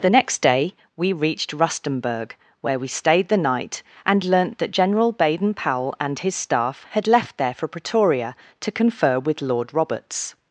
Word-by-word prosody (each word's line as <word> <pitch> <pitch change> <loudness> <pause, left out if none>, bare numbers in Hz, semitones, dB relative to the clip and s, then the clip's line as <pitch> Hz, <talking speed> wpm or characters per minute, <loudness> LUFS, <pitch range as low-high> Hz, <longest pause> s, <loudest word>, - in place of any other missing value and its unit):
The 185 - +4
next 255 +6 +4
day 140 +9 +3 0.2
we 180 +3 0
reached 155 -3 -2
Rustenburg, 125 -8 -2 0.3
where 135 -1 -1
we 135 - -6
stayed 165 +7 +3
the 210 -5 +2
night, 125 -4 -2 0.2
and 195 0 +4
learnt 185 0 +2
that - - -3
General 205 +5 +3
Baden 185 +2 +1
Powell 130 -4 -2
and 140 -2 -3
his 190 0 -2
Staff 125 +3 -1
had 215 0 -1
left 235 -6 +3
there 125 -2 -1
for 160 - -5
Pretoria, 165 - 0 0.3
to 215 - -3
confer 225 - +2
with 155 +3 -2
Lord 120 -1 -2
Roberts. 160 0 -3
160 Hz, 170 wpm, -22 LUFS, 130-195 Hz, 0.3 s, The